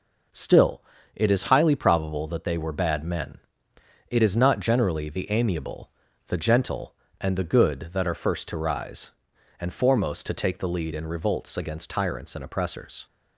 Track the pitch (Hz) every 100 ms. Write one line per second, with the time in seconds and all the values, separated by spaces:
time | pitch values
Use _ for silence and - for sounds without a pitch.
0 | _ _ _ - - 175 82 - _ _
1 | _ - 104 98 - 135 165 143 101 85
2 | 78 76 78 82 - 85 80 73 87 78
3 | 80 85 - 80 _ _ _ - _ _
4 | _ 120 107 104 131 104 - 123 104 78
5 | 76 85 - 107 117 82 65 50 - _
6 | _ _ _ 87 110 120 127 64 - _
7 | _ _ 95 92 82 123 85 69 82 95
8 | 87 85 - 87 - 80 80 73 - -
9 | - _ _ _ _ _ 87 - 127 127
10 | 80 - - 87 120 - 90 87 80 76
11 | 80 82 104 85 - - 78 78 - -
12 | 95 64 76 76 67 - 90 - - -
13 | - _ _